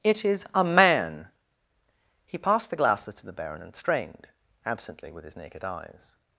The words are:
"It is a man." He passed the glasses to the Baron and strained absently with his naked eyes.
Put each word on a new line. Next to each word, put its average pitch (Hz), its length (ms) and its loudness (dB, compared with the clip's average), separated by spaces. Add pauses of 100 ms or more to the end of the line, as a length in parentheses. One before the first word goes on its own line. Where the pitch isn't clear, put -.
"It 214 220 2
is 196 300 0
a 190 80 6
man." 147 640 4 (960)
He - 140 -10
passed 214 320 0
the 175 40 -4
glasses 110 400 2
to - 100 -16
the 92 80 -14
Baron 80 280 -8
and 87 140 -16
strained - 540 -4 (360)
absently 87 460 -8
with 82 120 -16
his 78 140 -18
naked 85 280 -14
eyes. 82 520 -12 (220)